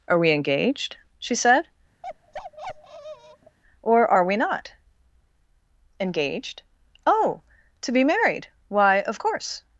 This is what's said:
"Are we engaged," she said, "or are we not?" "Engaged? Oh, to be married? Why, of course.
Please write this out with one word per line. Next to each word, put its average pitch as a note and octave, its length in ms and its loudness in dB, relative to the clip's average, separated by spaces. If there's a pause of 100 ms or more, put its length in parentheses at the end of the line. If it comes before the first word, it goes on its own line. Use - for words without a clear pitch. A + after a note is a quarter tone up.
"Are F3 100 2
we E3+ 140 4
engaged," D3 640 -2 (220)
she - 160 -6
said, B3+ 320 4 (2250)
"or A#3 240 4
are F#3+ 180 4
we F#3+ 100 -2
not?" - 380 -4 (1300)
"Engaged? E3+ 640 -6 (420)
Oh, G4+ 360 2 (420)
to - 80 -6
be B3+ 120 2
married? F4 440 0 (200)
Why, G3 340 4
of - 180 -8
course. - 440 -6 (180)